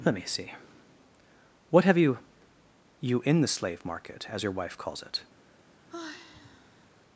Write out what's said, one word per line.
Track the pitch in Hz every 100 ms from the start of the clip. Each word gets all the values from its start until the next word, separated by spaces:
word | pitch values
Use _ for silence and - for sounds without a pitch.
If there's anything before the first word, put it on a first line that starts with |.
Let | 185
me | 101
see: | - - - - - - - - _ _ _ _ _ _ _
what | 165
have | 185 170
you | 151 123 - _ _ _ _ _ _ _
you | 127 120
in | 139 165
the | 131
slave | - 98 85
market, | 92 85 - - -
as | 107
your | 104
wife | 95 90 -
calls | - -
it?" | - - - - _ _ _ _ _ 339 330 302 - - - - - _ _ _ _